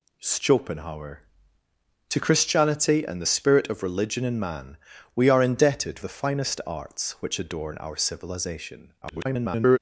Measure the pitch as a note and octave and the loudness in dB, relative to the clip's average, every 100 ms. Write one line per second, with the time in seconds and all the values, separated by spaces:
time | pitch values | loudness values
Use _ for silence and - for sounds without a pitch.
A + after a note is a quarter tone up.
0 | _ _ - - - B2+ - D#2 D#2+ D#2 | _ _ -6 -2 4 4 2 -8 -8 -10
1 | D2 C#2+ _ _ _ _ _ _ _ _ | -12 -14 _ _ _ _ _ _ _ _
2 | _ D3 - D#3+ - E3 D3+ D3 - D#3 | _ -2 2 2 4 4 2 2 2 2
3 | - F2+ E2+ - C#3+ C#3 - G#2+ F#2+ F2+ | 0 -4 -2 0 4 4 4 -4 -4 -2
4 | G#2+ - B2 A#2+ F#2 D#2 C2 C#2 _ - | -2 -2 -2 -2 -4 -6 -10 -20 _ -20
5 | - - C3 C3 B2+ B2 D3 C3+ E2 C#2+ | -8 4 6 6 4 4 4 4 -8 -8
6 | G2+ - C#3 C#3+ C3+ - - D#2 - - | -12 -4 -4 -2 -4 -6 -6 -8 -10 -8
7 | - - - - E2+ E2 D#2 D#2 D#2 D2+ | -10 -6 -6 -6 -6 -6 -6 -8 -10 -4
8 | - E2+ F2 F2+ F2+ E2 - B1 - _ | -4 -6 -8 -6 -6 -6 -12 -16 -20 _
9 | - - C3 B2+ A2+ A2 B2 B2+ | -12 -6 -4 -2 -2 2 6 6